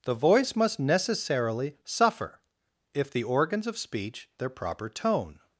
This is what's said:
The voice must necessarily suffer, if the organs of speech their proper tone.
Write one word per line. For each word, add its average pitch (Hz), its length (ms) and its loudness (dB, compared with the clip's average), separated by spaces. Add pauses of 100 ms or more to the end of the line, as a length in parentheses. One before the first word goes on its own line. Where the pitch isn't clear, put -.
The 123 120 0
voice 185 400 4
must - 240 0
necessarily 139 1040 0
suffer, - 540 0 (520)
if 139 200 -2
the 120 120 -2
organs 160 440 0
of 220 100 -8
speech - 640 -8
their 131 100 -4
proper 110 400 -8
tone. 123 480 -4 (220)